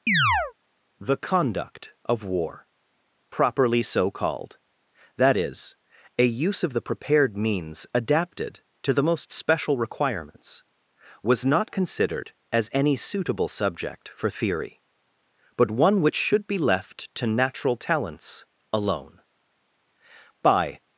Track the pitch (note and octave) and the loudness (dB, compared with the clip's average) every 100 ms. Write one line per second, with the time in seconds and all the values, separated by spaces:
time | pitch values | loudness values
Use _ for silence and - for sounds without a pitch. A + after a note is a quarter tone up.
0 | - C6+ C6+ A5 D5 - _ _ _ _ | 2 2 4 2 -2 -10 _ _ _ _
1 | G2+ C3+ - F#3 C#3+ E2+ - - - _ | -4 -4 0 2 2 -2 -6 -12 -20 _
2 | - A#2 G2 F2+ D#2 - _ _ _ _ | -4 -2 0 -2 -2 -8 _ _ _ _
3 | _ _ _ - C3 B2+ B2 A#2+ A2+ G#2+ | _ _ _ 0 0 4 2 2 2 0
4 | F#2 - F2 C2 - - _ _ _ _ | 0 0 -2 -2 -10 -18 _ _ _ _
5 | - - C3 G#2+ D#2+ C2+ - - _ - | -20 2 2 4 0 -2 -6 -8 _ -20
6 | - - B2 A#2 E3+ G3 D#3+ A#2 - A#2 | -8 2 2 2 -2 0 -2 -2 -4 -8
7 | - D3+ C3 G2+ A2 G2 D#2 D#2 - B2 | 2 2 2 0 0 -2 -4 -8 -4 -4
8 | A2+ D3 F3 - C2+ - _ _ - C3 | 2 0 0 -6 -8 -8 _ _ 0 2
9 | D3+ E3+ - - - D#3+ - C3 A2+ - | 2 0 -2 -4 0 0 0 -2 -2 -2
10 | C#3 G2 D2+ - - - _ _ _ _ | -2 -2 -8 -12 -12 -12 _ _ _ _
11 | - - G#2 B2 C3 D3+ A3 - F3+ - | -20 -6 2 2 4 2 0 -2 -2 0
12 | F#2+ D#2 - _ _ A#2 G#2+ C#3 D3 C3+ | 0 -2 -8 _ _ -2 0 0 2 0
13 | - G3+ E3+ G2 E2+ - G2+ E2 D2+ C#2 | -2 -4 -4 -2 -2 -2 -4 -4 -10 -10
14 | - - G#2+ - G#2+ E2 B1 _ _ _ | -20 -6 -6 -2 -2 -2 -6 _ _ _
15 | _ _ _ _ _ - A2 A2 E3+ G#3 | _ _ _ _ _ 0 0 4 4 4
16 | D3+ - - G#3 - G3 C3 F#2+ - - | 2 0 0 0 0 -2 2 0 -2 -16
17 | - - A#2 A2+ C3 - C3+ A#2+ - D#3+ | -12 -4 -2 0 0 0 -2 -2 -2 -2
18 | G2 D#2+ - - - _ _ G#2+ G2+ D#2 | -2 -6 -8 -8 -12 _ _ -2 0 -2
19 | C2+ - _ _ _ _ _ _ _ _ | -6 -20 _ _ _ _ _ _ _ _
20 | _ - - _ D3 G2+ D#2 C#2 _ | _ -20 -20 _ 4 4 2 -6 _